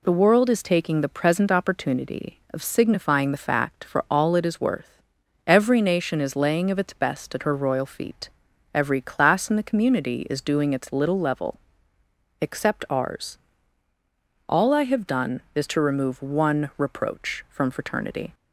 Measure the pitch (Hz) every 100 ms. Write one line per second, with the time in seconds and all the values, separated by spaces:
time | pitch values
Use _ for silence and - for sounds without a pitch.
0 | - 175 202 240 247 226 - 170 - 156
1 | 143 - 175 170 202 180 180 180 - 131
2 | 135 - - _ _ 156 - - 226 190
3 | - 143 139 143 - 120 - _ - -
4 | - 147 156 175 170 - - - - _
5 | _ _ _ _ - 190 214 247 196 175
6 | - 160 139 139 143 160 185 190 190 -
7 | 131 147 - - 151 139 139 131 135 -
8 | - - - _ _ _ _ 147 143 135
9 | - - 147 185 - 214 - 208 240 240
10 | 127 123 - 135 - 147 147 131 - 139
11 | 151 190 151 131 - - _ _ _ _
12 | _ _ _ _ 151 - 214 - - 135
13 | - - - - _ _ _ _ _ _
14 | _ _ _ _ - 160 233 294 269 262
15 | 196 131 131 127 _ 147 143 - 147 139
16 | 135 127 139 143 156 147 147 - 139 -
17 | - - - - - - 131 - - 135
18 | 107 - - _ _